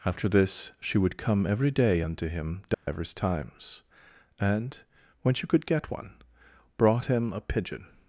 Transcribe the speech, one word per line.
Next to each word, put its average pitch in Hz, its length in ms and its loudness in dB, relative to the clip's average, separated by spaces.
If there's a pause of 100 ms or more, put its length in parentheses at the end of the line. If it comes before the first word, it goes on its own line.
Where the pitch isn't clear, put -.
After 98 240 -2
this 95 520 2
she - 180 -2
would 95 200 2
come 98 280 0
every 117 260 0
day 110 300 4
unto 80 280 -4
him 82 420 -6
divers - 440 -4
times, - 720 -6 (560)
and, 107 380 -2 (440)
when 127 120 2
she - 120 -4
could 160 200 2
get - 240 -2
one, - 260 -10 (640)
brought 113 280 4
him 120 280 0
a 104 80 -8
pigeon. - 480 -6 (180)